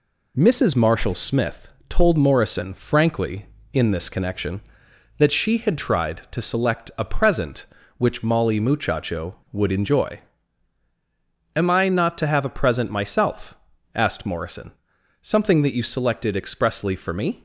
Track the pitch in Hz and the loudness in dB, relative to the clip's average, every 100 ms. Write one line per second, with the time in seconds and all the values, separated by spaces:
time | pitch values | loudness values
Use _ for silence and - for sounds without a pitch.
0 | _ _ _ 123 196 254 233 123 110 113 | _ _ _ 4 4 6 2 4 4 4
1 | 104 90 - 139 85 - - _ _ - | 0 0 0 0 0 -6 -20 _ _ 4
2 | 175 160 139 135 107 - 95 95 - 147 | 4 4 4 4 2 -2 -8 -12 0 2
3 | 165 - 80 95 - - - 135 117 90 | 2 0 -6 -6 -14 -20 -4 0 2 0
4 | - - 92 - 80 95 - _ _ _ | -2 -4 -6 -6 -8 -10 -14 _ _ _
5 | _ - 147 - - 226 226 151 - 95 | _ 0 2 2 0 0 -2 -4 -2 -2
6 | 80 85 - - - 117 120 113 - - | -2 -6 -10 -6 -4 0 0 -2 -8 -8
7 | 110 - 220 156 78 - - - _ _ | -2 2 2 0 -6 -10 -18 -20 _ _
8 | 120 - 113 117 117 107 113 147 - 80 | -2 0 -2 0 2 0 0 -2 -2 -4
9 | - 82 85 - _ 98 101 95 101 139 | -4 -6 -8 -12 _ -2 0 0 0 0
10 | 85 - _ _ _ _ _ _ _ _ | -2 -8 _ _ _ _ _ _ _ _
11 | _ _ _ _ _ 156 175 180 190 185 | _ _ _ _ _ -2 0 2 2 2
12 | 170 - 151 147 135 - 131 120 117 104 | 0 -2 0 0 -2 0 0 2 -2 -4
13 | 104 - 208 - - - _ _ _ 113 | -2 0 0 -4 -18 -20 _ _ _ -2
14 | 107 - 104 85 87 - - _ _ _ | -2 -2 -6 -6 -6 -12 -16 _ _ _
15 | _ _ - 214 208 160 143 117 113 - | _ _ -2 0 2 2 2 -2 -4 -2
16 | 123 113 110 95 - - 117 - 101 92 | -2 -2 -2 -4 -6 -2 -2 0 -4 -4
17 | - 85 131 240 | -6 -4 -4 -4